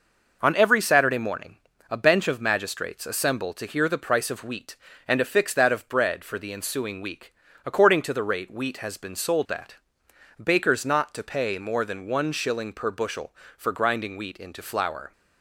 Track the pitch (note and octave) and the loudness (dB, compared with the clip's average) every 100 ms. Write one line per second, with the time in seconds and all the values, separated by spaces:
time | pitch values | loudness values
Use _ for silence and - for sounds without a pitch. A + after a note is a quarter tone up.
0 | _ _ _ _ C3 E3 G#3+ A#3 - C#3+ | _ _ _ _ 2 6 6 4 6 4
1 | C3+ B2+ A2 F2+ F#2 G#2 _ _ _ A2+ | 6 0 -2 -4 -8 -20 _ _ _ 4
2 | D3+ F#3 F3 B2 A2+ G#2 G2 - F2 - | 6 6 2 -2 0 0 0 -6 -8 -8
3 | - - D3 B2 F#2 - A2+ D3 D#3+ D#3+ | -8 -2 0 0 -4 -8 -6 0 0 0
4 | - A#2+ - B2 A2+ A#2+ - - - - | 2 0 2 -8 -8 -10 -10 -20 -20 -18
5 | - B2+ B2 G3+ G3+ - B2+ A#2 - B2+ | 0 0 4 2 2 4 4 4 0 0
6 | A2 E2+ - G#2 G2+ G2+ - C3+ A2+ F#2+ | 0 -2 -8 -8 -8 -8 -4 -4 -4 -6
7 | G2 E2+ - _ _ - - - G3+ F3+ | -10 -12 -18 _ _ -14 -4 6 6 6
8 | C#3+ B2 G#2 F#2+ F#2 A2+ C3 - G#2+ G2 | 0 -4 -2 -2 -4 -8 -8 -6 -10 -10
9 | G2 F#2 - E3 - - - - _ _ | -10 -6 0 0 0 -6 -10 -20 _ _
10 | _ _ - - A2+ F3 E3+ B2 C3 D3 | _ _ -20 -6 0 2 4 2 2 0
11 | C#3+ - - C#3+ A#2+ F#2+ G2+ A#2 G#2+ F#2+ | 0 -8 -6 -2 -2 -2 -2 -2 -2 -6
12 | F#2+ C3 D3+ D3 C3 A#2 A2 - A2+ G2 | -4 -2 -2 -2 -2 -2 -4 -4 -4 -2
13 | A2 - D2+ _ - - A#2 G2+ A2+ A#2 | -4 -4 -10 _ -20 -6 -4 2 2 2
14 | G#2 F#2+ G2+ - F#2 E2+ - G#2+ F2+ D2 | -4 -8 -10 -10 -14 -14 -4 -2 -2 -4
15 | C2+ _ _ _ | -14 _ _ _